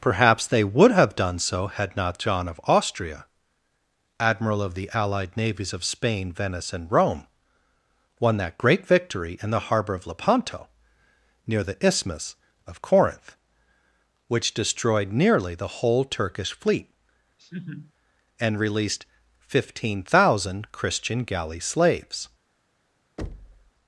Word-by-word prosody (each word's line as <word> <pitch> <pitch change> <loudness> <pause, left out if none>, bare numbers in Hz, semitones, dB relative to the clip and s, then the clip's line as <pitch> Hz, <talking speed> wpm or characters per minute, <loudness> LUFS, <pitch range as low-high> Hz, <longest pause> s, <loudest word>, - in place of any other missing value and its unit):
Perhaps 115 -3 +5
they 115 -2 +3
would 140 - +7
have 175 - +5
done 90 -1 -1
so 90 +2 -1
had 100 -1 -5
not 90 -3 -3
John 90 -5 -2
of 85 -2 -11
Austria, - - 0 0.9
admiral 115 -2 +1
of 100 -3 -4
the 95 +2 -8
allied 100 -4 -2
navies 110 -4 -3
of 90 - -8
Spain, 95 0 -2
Venice, 90 +1 -6
and 85 -3 -9
Rome, - - +2 0.9
won 115 -2 +2
that 95 -2 -5
great 165 +5 +4
victory 180 - +1
in 105 - -6
the 115 - -1
harbor 105 -3 0
of 95 0 -10
Lepanto, - - -1 0.8
near 110 -2 -1
the 100 - -7
isthmus 100 - 0 0.3
of - - -18
Corinth, - - +2 0.9
which - - 0
destroyed 105 -4 0
nearly 125 - +3
the 90 +1 -9
whole 125 +2 +2
Turkish - - -4
fleet, - - -2 1.5
and 110 -3 -1
released 105 -1 -2 0.3
fifteen 100 -4 -3
thousand 105 - +3
Christian 120 +3 -3
galley 85 -5 -6
slaves. 165 - 0
105 Hz, 125 wpm, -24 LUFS, 95-115 Hz, 1.5 s, would